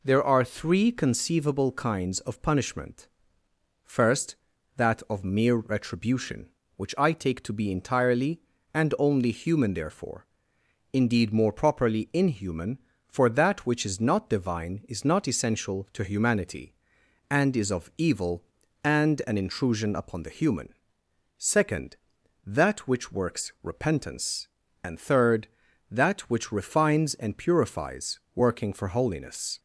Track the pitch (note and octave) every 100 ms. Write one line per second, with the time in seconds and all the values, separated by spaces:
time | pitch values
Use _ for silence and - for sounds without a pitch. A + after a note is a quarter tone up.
0 | C3+ C3+ C#3 C3 B2 - D#3+ F#3 A3+ A#3+
1 | C#3 A#2+ - E3 D3 C#3 C3+ - A#2+ G2+
2 | F2+ F#2 - - - D3 - - D2 -
3 | - _ _ _ _ _ _ _ _ -
4 | A2+ C#3 - - _ _ _ - A#2 A2+
5 | - G#2 F2+ G2+ A#2 A#2+ A2+ G#2 - F2+
6 | A2 B2+ - A1 - _ _ - C#3+ -
7 | D3 D#3+ C3+ B2 - G#2+ G#2 F#2 - B2+
8 | B2 B2 C3+ E3+ _ _ _ D#3 D#3 -
9 | C#3+ C#3 A#2+ - E3 E3 A2 E2+ D#2 -
10 | - - _ _ _ _ _ _ _ C3
11 | A#2+ A#2+ A2+ A2 G#2+ - D3+ - A#2+ A2
12 | - E3 F#3+ G#2+ F#2+ D#2+ F#2 C3 _ _
13 | _ - B2 A#2 F3 G3+ B2 A#2+ G#2 F#2
14 | A#2 G3 - G#2+ F2+ E2+ E2+ G2+ - A2+
15 | C#3 F#3 C#3 A#2 A#2+ A2 - G2 G2 -
16 | F#2+ G2+ A#2 A2 E2+ D2 - _ _ _
17 | _ _ _ C#3+ C#3 A#2+ G2+ F#2 - -
18 | E3 G#2+ F2 F2 _ _ _ _ D3 D3+
19 | D3+ C#3+ - G#2 F#2+ - A#2+ G#2+ G#2+ F#2
20 | - F2+ D#2+ - D#3 E2+ A#1+ _ _ _
21 | _ _ _ _ - G#3 G3+ E2+ C2 -
22 | _ _ _ _ - G#2+ F#3 G#3 - B2+
23 | - G2 F2+ - - _ - - D3+ D#3
24 | - B1+ - - - _ _ _ F2+ D#2
25 | - C3+ A#2 A2+ - _ _ _ _ G#2+
26 | D#3 G3+ - A#2 - G#2 - - D3+ D3+
27 | D#3 - A2 G2+ - F3 A#2 - C#2+ C2
28 | - - _ - B2 A2+ G#2 - F#2+ A#2+
29 | A#2 D#2 B1+ - - -